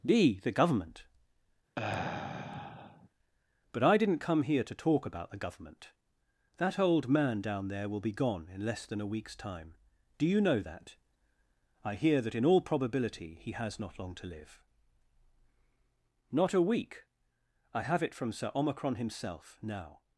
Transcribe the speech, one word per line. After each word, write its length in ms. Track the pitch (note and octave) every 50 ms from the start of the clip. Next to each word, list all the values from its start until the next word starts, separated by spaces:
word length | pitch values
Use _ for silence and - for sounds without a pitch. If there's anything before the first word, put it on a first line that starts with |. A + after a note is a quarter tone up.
| -
"D 360 | C3 G#3+ A#3+ F#3+ C3+ G2 F#2+
the 120 | - B2+
Government! 540 | G#2 - D3 F3 C#3+ G2+ E2 D#2+ - - - _ _ _ _ _ _ _ _ _ _ _ _ _ _ - A2+ G#2+ - G#2 - - - - - - - F#2+ - - - - - - - - - - - - - - _ _ _ _ _ _ _ _ _ _ _ _
But 100 | - A#2
I 140 | B2 D#3+ G#3
didn't 220 | G#3+ A3 G3+ F3 D3
come 240 | - - E3 D#3
here 200 | C3+ C3 D3+ C3
to 120 | A2 - -
talk 320 | - - E3 D#3 C#3 -
about 240 | A2 - E2+ E2+ -
the 80 | - G2
Government. 540 | - F2+ - - E2 D#2 D#2 _ - - _ _ _ _ _ _ _ _ _ _ _ _ _ -
That 200 | E3+ F#3+ F#3 G3
old 300 | G3 F3+ E3+ D#3 A#2+ A#2
man 320 | C#3 D3+ D3 C3 A2+ G2+
down 280 | G2+ A2 G2+ G2 G2 G2
there 200 | G2 G2+ G#2 G2+
will 120 | G#2 G#2
be 120 | G2 A2+
gone 360 | G2 - C#3+ B2 G#2 E2+ D#2+ F2
in 180 | F#2 G2 G#2
less 180 | A2+ A2+ - -
than 160 | - A2+ G#2
a 60 | G#2
week's 280 | G2+ G#2+ A2 G#2+ - -
time. 400 | - - G#2 F#2 E2+ D#2+ D#2+ - _ _ _ _ _ _ _ _ _
Do 80 | D3
you 160 | E3+ G3 G#3+
know 180 | G#3 F#3 C#3+ G#2+
that?" 360 | F2+ D#2+ D#2+ - - - - _ _ _ _ _ _ _ _ _ _ _ _ _ _ _ _ _
"I 120 | - G#2+ G#2
hear 260 | G2 C3+ D#3+ D3+ C3+
that 140 | A2 A2+ G#2+
in 100 | A2+ A#2+
all 160 | D#3+ F#3 F3+
probability 760 | - - D#3+ C#3+ C3 A#2+ A2 C3+ B2 G#2 - - F2 D#2+ D#2+
he 160 | - - A#2
has 260 | G2+ - A#2 G#2+ - -
not 200 | G#2+ F2+ - -
long 160 | F#2+ F#2 F2+
to 100 | - -
live." 360 | F2+ E2+ D2+ D2+ - - - _ _ _ _ _ _ _ _ _ _ _ _ _ _ _ _ _ _ _ _ _ _ _ _ _ _ _ _ _ _ _ _ _ _
"Not 220 | - D3 F#3 F3+
a 80 | - F#3
week. 440 | E3+ F#3+ A#3+ G#3+ - _ - - _ _ _ _ _ _ _ _ _ _ _ _ _ _
I 80 | - A#2
have 220 | - B2+ E3+ F3
it 100 | E3 -
from 180 | - - C#3+ A2+
Sir 200 | G#2+ - B2+ G#2+ -
Omicron 420 | C#3 C#3+ D#3 C3+ - - C#3 B2
himself. 600 | G#2 A#2+ A2 - - - G2+ F2 D#2 - - - _
Now 380 | - G#2+ G#2+ G2 E2+ D2 - _ _ _ _